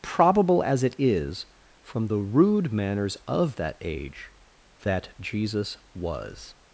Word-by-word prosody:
Probable 185 +1 +5
as 135 -1 +1
it 130 -1 +1
is 125 - 0 0.4
from 110 -1 -4
the 105 -1 -1
rude 160 - +4
manners 100 -1 -1
of 155 -9 0
that - - -5
age, 70 0 -9 0.5
that 95 -1 -2
Jesus 105 0 -3 0.2
was. - - -8
110 Hz, 125 wpm, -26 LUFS, 100-155 Hz, 0.5 s, Probable